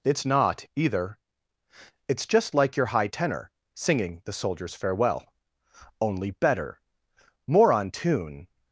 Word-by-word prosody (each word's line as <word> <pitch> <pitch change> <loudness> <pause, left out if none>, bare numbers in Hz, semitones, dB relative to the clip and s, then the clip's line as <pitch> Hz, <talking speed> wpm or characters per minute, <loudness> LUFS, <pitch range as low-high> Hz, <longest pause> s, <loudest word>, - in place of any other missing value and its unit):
It's 140 +1 +1
not, 135 +1 +2
either. 110 - -1 0.9
It's - - -1
just 225 -7 +2
like 140 -2 +3
your 135 -3 +2
high 110 - +1
tenor, - - -4 0.2
singing 85 0 -1
the 105 - -9
Soldier's 95 - -5
Farewell. 95 -1 -1 0.7
Only 100 -3 -2
better. - - 0 0.7
More 205 - +7
on 100 -3 0
tune.... 85 - -3
125 Hz, 125 wpm, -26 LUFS, 95-145 Hz, 0.9 s, More